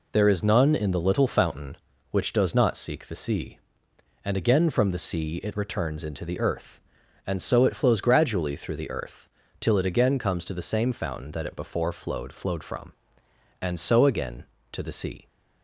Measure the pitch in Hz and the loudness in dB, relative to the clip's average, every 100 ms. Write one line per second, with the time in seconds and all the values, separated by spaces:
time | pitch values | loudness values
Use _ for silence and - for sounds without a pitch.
0 | _ 107 104 92 107 110 143 151 101 90 | _ 4 4 4 4 4 4 2 2 2
1 | 87 98 135 - 85 73 71 82 _ _ | 2 2 2 4 2 -2 -12 -14 _ _
2 | _ 104 - 107 92 123 104 - - 73 | _ -2 0 0 2 2 2 0 -8 -8
3 | - 82 - 101 67 - _ _ _ _ | -10 -8 -4 -4 -4 -12 _ _ _ _
4 | _ _ 101 95 90 139 170 - 101 87 | _ _ -4 -2 2 4 2 2 2 0
5 | - 85 78 85 101 104 101 - 82 78 | -2 -2 -2 -4 -4 -6 -4 -4 -4 -4
6 | 80 78 85 87 98 - - - _ _ | -8 -8 -6 -2 -2 -4 -10 -20 _ _
7 | _ _ - 95 - 120 127 - 131 113 | _ _ -4 -2 2 4 4 4 2 2
8 | - 127 147 104 76 71 - 76 76 64 | 4 4 2 0 -2 -4 -6 -6 -6 -6
9 | - - - _ _ _ - 104 92 90 | -10 -16 -20 _ _ _ 0 2 2 2
10 | 127 135 104 90 - 87 - 110 123 120 | 2 2 0 -2 -4 -4 -2 0 -2 -2
11 | 73 55 69 80 78 - 76 87 82 - | -6 -6 -6 -6 -6 -8 -6 -2 -2 -4
12 | - 65 60 - 95 85 - - - _ | -6 -6 -6 -6 -4 -4 -6 -10 -12 _
13 | _ _ _ _ _ _ 90 87 - 117 | _ _ _ _ _ _ -4 -2 4 6
14 | 143 92 64 58 - _ _ - 78 - | 4 2 -4 -8 -14 _ _ -8 -4 -4
15 | - - _ _ _ _ | -4 -8 _ _ _ _